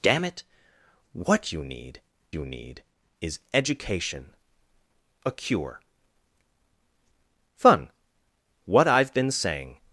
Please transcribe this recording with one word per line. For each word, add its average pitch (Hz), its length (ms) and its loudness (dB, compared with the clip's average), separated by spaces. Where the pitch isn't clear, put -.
"Damn 139 220 2
it, - 200 -10
what - 380 0
you 78 120 -8
need 65 380 -14
you 76 120 -6
need 62 380 -12
is 80 180 -8
education. 113 800 -4
A 131 60 -2
cure. 76 500 -6
Fun. 98 340 6
What 131 220 6
I've 131 260 4
been 131 180 0
saying." 69 460 -6